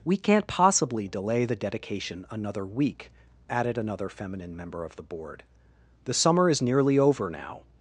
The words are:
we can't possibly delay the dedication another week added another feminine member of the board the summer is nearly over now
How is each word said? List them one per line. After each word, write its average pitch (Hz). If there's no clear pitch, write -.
we 170
can't 208
possibly 131
delay 107
the 117
dedication 98
another 104
week 113
added 120
another 101
feminine 95
member 85
of 80
the 85
board 78
the 127
summer 175
is 147
nearly 135
over 135
now 71